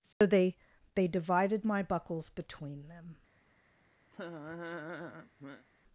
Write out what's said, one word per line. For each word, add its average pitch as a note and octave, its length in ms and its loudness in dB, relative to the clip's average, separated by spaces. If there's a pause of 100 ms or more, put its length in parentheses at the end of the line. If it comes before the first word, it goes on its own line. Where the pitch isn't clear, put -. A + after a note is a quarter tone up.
So - 240 4
they F#3 300 6 (400)
they F#3+ 120 4
divided F#3 560 2
my G#3 200 2
buckles E3+ 460 -2
between C#3+ 580 -10
them. E3+ 300 -16 (2750)